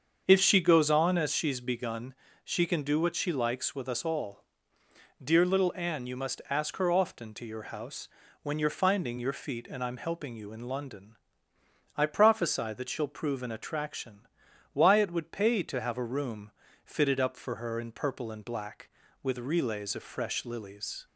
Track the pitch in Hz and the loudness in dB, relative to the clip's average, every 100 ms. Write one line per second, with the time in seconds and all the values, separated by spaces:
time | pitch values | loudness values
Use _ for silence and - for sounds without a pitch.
0 | _ _ - 190 - 196 170 165 147 151 | _ _ 6 6 8 4 8 6 6 4
1 | 170 180 151 - 156 127 123 120 117 113 | 4 2 0 0 -2 -2 -4 -2 -2 -4
2 | 127 - _ _ - - 170 165 139 151 | -8 -14 _ _ -6 0 2 0 2 2
3 | 170 - 185 147 117 127 - - 120 - | 2 0 -2 0 0 0 -4 -4 -4 -2
4 | 165 160 104 101 _ _ _ _ _ - | -2 -2 -4 -10 _ _ _ _ _ -20
5 | - _ 127 165 180 190 180 175 175 151 | -20 _ 2 4 6 4 2 0 -4 -4
6 | 123 127 135 - - 143 151 - 180 175 | -4 -4 -4 -6 -2 -2 -2 -2 2 2
7 | 180 - 110 104 117 110 - 107 123 - | 2 -4 -12 -10 -8 -8 -8 -10 -10 -12
8 | - _ - _ 143 151 151 - 190 202 | -16 _ -20 _ -4 0 0 4 2 4
9 | 135 120 123 135 - 120 - 139 123 127 | 0 -2 -4 -4 -6 -6 -6 -6 -4 -4
10 | 170 170 139 113 104 110 120 135 143 98 | -6 -6 -6 -8 -8 -8 -6 -6 -6 -12
11 | 101 113 _ _ _ _ _ _ _ - | -16 -20 _ _ _ _ _ _ _ 0
12 | 151 - 214 220 175 - 113 107 127 - | 0 6 6 6 0 -2 -4 -6 -6 -2
13 | 143 - 151 135 123 110 - 156 147 - | -4 -2 -2 -2 -4 -6 -4 -4 -4 -8
14 | 123 104 _ _ _ - _ 139 170 208 | -12 -16 _ _ _ -20 _ 4 6 6
15 | 196 170 151 - 214 233 - 131 117 117 | 4 -2 -4 0 0 2 -2 -2 -2 -4
16 | 120 135 135 107 104 _ _ _ _ - | -2 -2 -4 -6 -10 _ _ _ _ 0
17 | 139 131 131 - - 113 120 117 117 - | 2 2 0 -2 -8 -4 -4 -4 -6 -4
18 | 143 - 117 110 107 117 104 - - _ | -4 -2 -8 -6 -6 -6 -8 -14 -20 _
19 | _ _ 131 123 123 170 127 104 101 113 | _ _ -4 -2 0 0 0 -2 -4 -8
20 | - - 113 - 120 117 98 104 - - | -8 -6 -4 -4 -4 -6 -8 -10 -10 -10
21 | - | -14